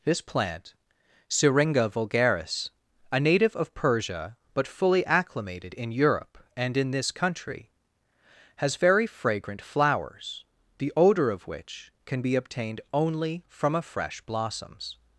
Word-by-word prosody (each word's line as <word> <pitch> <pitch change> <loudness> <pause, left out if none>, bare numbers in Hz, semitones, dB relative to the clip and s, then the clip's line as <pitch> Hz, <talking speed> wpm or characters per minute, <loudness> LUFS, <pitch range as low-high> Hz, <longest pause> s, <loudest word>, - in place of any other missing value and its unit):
This - - +1
plant, - - -4 0.5
Syringa 145 -4 +4
vulgaris, 110 -4 +1 0.4
a 130 - +2
native 190 +10 +5
of 165 -1 -4
Persia 105 -3 -1 0.2
but 135 - -1
fully 185 -1 +2
acclimated 100 - -1
in 115 -2 -7
Europe 145 +5 +1 0.2
and 125 +1 -2
in 135 -1 +1
this 135 -2 0
country, 180 -1 -4 0.9
has 140 -1 0
very 190 +5 +5
fragrant 100 - -4
flowers, 145 -1 -1 0.3
the 140 +2 -3
odor 190 +6 +6
of 95 - -7
which - - -12
can 130 -2 -4
be 130 +1 0
obtained 115 -4 -4
only 160 +3 -1
from 150 +1 -1
a 170 - 0
fresh - - -7
blossoms. 110 - -6
135 Hz, 130 wpm, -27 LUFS, 115-160 Hz, 0.9 s, odor